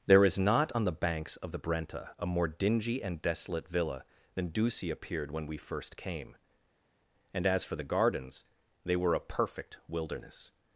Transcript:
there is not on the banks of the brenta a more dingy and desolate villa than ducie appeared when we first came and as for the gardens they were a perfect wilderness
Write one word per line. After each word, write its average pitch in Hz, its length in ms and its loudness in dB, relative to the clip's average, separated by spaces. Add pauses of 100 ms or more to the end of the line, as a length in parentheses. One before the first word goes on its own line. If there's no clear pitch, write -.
there 98 180 10
is 95 140 2
not 113 340 2
on 110 120 2
the 90 80 2
banks 82 440 -2
of 87 140 -8
the 80 80 -6
brenta 82 580 -4
a 87 80 -4
more 87 220 2
dingy 110 560 0
and 87 180 -4
desolate 82 460 -2
villa 80 380 -2 (300)
than 90 140 0
ducie 107 420 0
appeared 76 400 -4
when 78 140 -4
we 76 120 -4
first - 400 -6
came 80 400 -8 (960)
and 90 120 0
as 92 180 4
for - 120 -4
the 73 80 -6
gardens 87 600 0 (380)
they 90 120 2
were 90 180 4
a 78 60 2
perfect - 580 -4 (100)
wilderness 80 640 -6 (240)